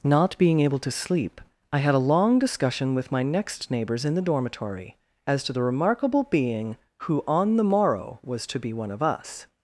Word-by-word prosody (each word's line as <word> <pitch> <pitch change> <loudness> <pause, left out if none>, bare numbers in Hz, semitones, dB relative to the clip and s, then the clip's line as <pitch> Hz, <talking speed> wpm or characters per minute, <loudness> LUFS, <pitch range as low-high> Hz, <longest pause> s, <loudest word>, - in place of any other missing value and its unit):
Not 150 +6 +4
being 165 -4 +5
able 140 -1 +2
to 135 +1 -5
sleep, 165 +6 -3 0.3
I 145 - +1
had 145 0 +3
a 135 - +5
long 175 - +4
discussion 135 - 0
with 130 +1 -4
my 130 -1 0
next 175 +11 -3
neighbors 115 0 -2
in 150 +1 0
the 185 - +1
dormitory 120 - -4 0.3
as 140 -1 +1
to 140 - -3
the 125 - -2
remarkable 225 - +1
being 115 - -1 0.3
who 150 -3 -1
on 190 +9 +3
the 225 - +3
morrow 200 - +1
was 120 -3 -6
to 135 - -4
be 120 -2 -6
one 110 -3 -7
of 100 - -10
us. - - -3
140 Hz, 200 wpm, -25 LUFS, 125-180 Hz, 0.3 s, being